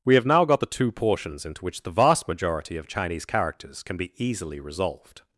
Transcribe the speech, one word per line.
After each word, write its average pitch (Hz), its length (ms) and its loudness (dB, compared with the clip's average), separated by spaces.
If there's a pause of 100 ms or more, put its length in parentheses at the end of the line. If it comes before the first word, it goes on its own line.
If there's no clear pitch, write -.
We 131 120 6
have 120 100 6
now 160 200 6
got 147 180 2
the - 40 0
two 120 280 -2
portions 87 520 -2
into 78 200 -10
which - 180 -8
the 92 80 -8
vast 131 380 4
majority 82 480 -4
of 80 100 -10
Chinese 85 380 -6
characters - 580 -4
can 92 140 -8
be 90 180 -6
easily 90 460 -6
resolved. 76 640 -6 (160)